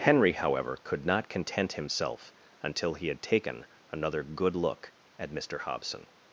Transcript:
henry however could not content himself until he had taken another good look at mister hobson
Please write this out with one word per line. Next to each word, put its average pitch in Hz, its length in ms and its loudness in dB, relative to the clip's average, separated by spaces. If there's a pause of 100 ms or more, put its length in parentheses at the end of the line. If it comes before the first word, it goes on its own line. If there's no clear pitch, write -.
henry 131 300 8
however 67 520 -2
could 73 220 -4
not 92 240 2
content 95 440 -2
himself - 600 -4 (300)
until 78 320 -2
he 80 140 -4
had 69 120 -6
taken 65 460 0 (240)
another 78 320 -2
good 82 340 0
look 85 380 -2 (260)
at 73 100 -8
mister 73 280 -6
hobson 58 480 -8 (280)